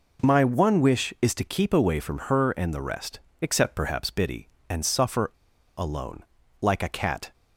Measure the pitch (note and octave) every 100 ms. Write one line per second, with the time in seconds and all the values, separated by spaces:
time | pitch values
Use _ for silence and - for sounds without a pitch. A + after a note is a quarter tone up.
0 | _ - C#3 C#3+ C3 B2 G3+ G3+ C3+ B2+
1 | - - A#2+ - - - G#3 F3 F#2+ D2+
2 | - D2 - C3+ C3 - F2 D2 C2+ -
3 | - - _ _ - - A#2+ - D2+ C#2
4 | - - F2 A#1+ - _ _ E2 D#2 -
5 | B2+ - G#2+ _ _ _ _ - E2+ D2
6 | B1+ G1+ - _ _ _ G2+ G2 E2+ -
7 | F2+ C2 - _ _